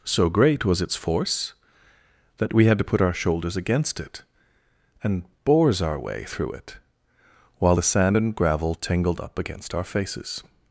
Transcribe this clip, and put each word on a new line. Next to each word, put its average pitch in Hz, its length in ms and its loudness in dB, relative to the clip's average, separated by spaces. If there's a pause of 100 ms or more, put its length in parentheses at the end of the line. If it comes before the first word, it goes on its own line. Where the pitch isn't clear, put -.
So - 260 2
great 123 360 2
was 92 160 2
its 85 140 -4
force - 580 -4 (840)
that 107 160 -2
we 113 120 8
had 110 140 4
to 101 40 0
put - 180 0
our 90 120 4
shoulders 85 420 -2
against 113 440 -2
it, - 240 -14 (800)
and 95 200 -2 (200)
bores 143 380 4
our 78 180 -2
way 53 240 -8
through - 300 -6
it, - 240 -16 (840)
while 90 160 6
the 90 100 4
sand 98 340 2
and 110 200 0
gravel 80 400 0
tingled 87 440 0
up - 200 -10
against - 340 -10
our 85 100 -4
faces. - 600 -8 (280)